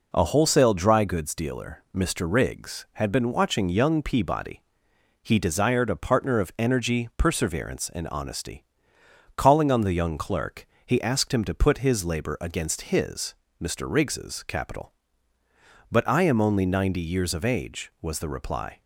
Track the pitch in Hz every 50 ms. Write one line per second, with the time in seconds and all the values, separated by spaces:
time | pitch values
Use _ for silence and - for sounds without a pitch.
0 | _ _ - 80 87 - - 143 160 - - 156 131 113 107 85 85 110 110 110
1 | 107 85 90 85 78 - - - 82 69 64 58 50 - - - _ _ - 95
2 | 92 - - - 92 82 92 127 117 69 57 - - - - - - _ _ -
3 | 107 104 95 135 117 123 - - 196 185 - - 98 90 87 104 127 156 160 156
4 | 143 - - 123 - - 67 50 50 50 - - _ _ _ _ _ _ _ _
5 | _ _ _ _ _ - 117 104 - 90 78 101 101 120 127 123 123 107 90 -
6 | - - 131 135 - 139 123 110 92 - - - 113 120 127 127 110 120 120 120
7 | 117 117 _ - - 165 160 - 127 92 80 78 55 57 67 - - - - 87
8 | 82 - - 73 69 67 - - - - 52 - _ _ _ _ _ _ _ _
9 | _ _ _ _ _ - _ - - 135 147 160 156 143 131 117 107 98 85 85
10 | 85 85 78 73 - - 101 76 57 50 _ - - _ _ _ _ - 127 -
11 | - 110 131 135 - - - 120 101 90 82 _ - 147 143 - 123 135 127 104
12 | 90 85 82 78 73 82 76 - - 85 - 85 80 78 - - - - 196 156
13 | - 50 - - - - - _ _ _ _ _ 85 85 - - 67 65 92 143
14 | 156 - - - 50 50 - - - - - 80 60 - - - - - _ _
15 | _ _ _ _ _ _ _ _ _ _ _ _ _ - - - _ _ - 117
16 | - - 120 160 190 170 127 110 107 107 104 98 95 90 92 95 95 95 90 90
17 | 85 80 90 92 90 85 90 80 90 120 131 92 65 57 58 - - - _ _
18 | - 82 76 - - 76 67 64 - - - 60 53 - - _ _